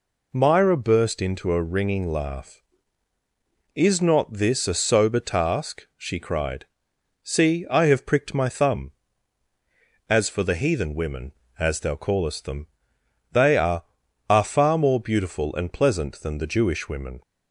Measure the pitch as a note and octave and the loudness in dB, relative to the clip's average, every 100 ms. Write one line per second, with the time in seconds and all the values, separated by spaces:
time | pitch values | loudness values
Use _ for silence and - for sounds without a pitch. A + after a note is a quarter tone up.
0 | _ _ _ C3 C3+ E3+ G3 E3 A2+ A2+ | _ _ _ 2 4 6 4 2 4 4
1 | A2+ - F#2 F#2 F#2 E2+ E2 F#2+ G2+ G2 | 4 -2 -4 -2 0 0 0 -2 0 -2
2 | F2 D#2 C#2+ C2+ - - _ _ _ _ | -2 -2 -4 -8 -14 -20 _ _ _ _
3 | _ _ _ _ _ _ _ - F#3 F3+ | _ _ _ _ _ _ _ 2 2 4
4 | E3+ D3+ - G#2 G#2 B2+ - F2+ - A2 | 4 2 0 0 0 0 -2 -2 2 4
5 | A2 A#2 - F#2 E2 A2+ - - - _ | 4 0 -2 -2 0 -2 -6 -16 -20 _
6 | - E2+ - E2 C#2 C2 - _ _ _ | -10 -8 -4 -4 -4 -8 -14 _ _ _
7 | _ _ - - D#3+ E3+ F#3 C3+ D#3+ C3+ | _ _ -6 0 2 0 0 2 4 2
8 | - C#3+ - C#3 B2+ - C#3+ F2 C2+ _ | 2 -2 0 -4 -4 0 0 0 -8 _
9 | _ _ _ _ _ _ _ _ _ _ | _ _ _ _ _ _ _ _ _ _
10 | _ A2 G#2 - F#2 E2 D3+ D3+ E2 D2+ | _ 0 0 -4 -2 0 -2 -2 -2 -4
11 | D#2+ C2+ C2 _ _ - E2 D#2 E2 C#2+ | -4 -6 -12 _ _ -4 -2 -2 -4 -4
12 | - G2 D#2+ - - C#2 D2 _ _ _ | -2 -2 -2 -6 -10 -10 -10 _ _ _
13 | _ _ _ B2 C#3+ C3 E2+ F2 _ _ | _ _ _ 2 4 4 2 -2 _ _
14 | _ _ - G#2 G2+ - D3 D#3+ C#3+ B2+ | _ _ 2 2 4 2 2 2 2 0
15 | A2 A2 F#2 - D2+ - F2 - C#3+ F2+ | 0 -2 -2 -4 -4 -4 -6 0 0 0
16 | C#2+ - D#2+ D2+ D#2 A2+ G#2+ D2+ - C#2+ | -6 -6 -8 -6 -4 0 0 -2 -6 -10
17 | C2 B1 _ _ _ | -10 -14 _ _ _